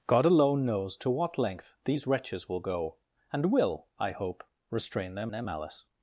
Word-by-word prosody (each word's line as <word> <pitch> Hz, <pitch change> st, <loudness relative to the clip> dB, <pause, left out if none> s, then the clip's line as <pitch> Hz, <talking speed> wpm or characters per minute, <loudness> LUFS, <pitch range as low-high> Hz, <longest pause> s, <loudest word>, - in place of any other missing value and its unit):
God 120 Hz, +3 st, +6 dB
alone 140 Hz, -5 st, +7 dB
knows 95 Hz, -5 st, -1 dB
to 130 Hz, -, -2 dB
what 170 Hz, +7 st, 0 dB
length 100 Hz, -10 st, -2 dB
these 140 Hz, 0 st, 0 dB
wretches 130 Hz, -8 st, -1 dB
will 90 Hz, -, -2 dB
go, 85 Hz, -3 st, -3 dB, 0.4 s
and -, -, +2 dB
will, -, -, +3 dB
I -, -, 0 dB
hope, -, -, -6 dB, 0.3 s
restrain 95 Hz, 0 st, -3 dB
their 105 Hz, +2 st, -4 dB
their 110 Hz, +2 st, -5 dB
malice. 80 Hz, -9 st, -6 dB
115 Hz, 180 wpm, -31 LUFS, 95-135 Hz, 0.4 s, alone